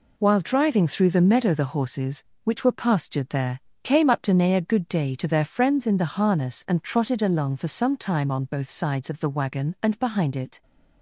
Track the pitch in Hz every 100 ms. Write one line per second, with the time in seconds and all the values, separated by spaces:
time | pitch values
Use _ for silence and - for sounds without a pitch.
0 | _ _ 202 208 - 262 311 226 165 -
1 | 185 175 180 240 226 151 135 156 131 -
2 | 131 143 - _ - 226 262 - 233 202
3 | - 147 131 139 127 131 - _ - 294
4 | 302 240 - 185 180 185 165 220 170 165
5 | 139 131 156 156 151 - 254 285 240 196
6 | 170 - 214 175 127 - - 170 - 233
7 | 226 247 202 165 139 135 165 - 254 277
8 | - 160 143 135 135 143 139 - 156 139
9 | 127 151 151 143 135 139 143 - 220 208
10 | 247 208 151 131 131 - _ _ _ _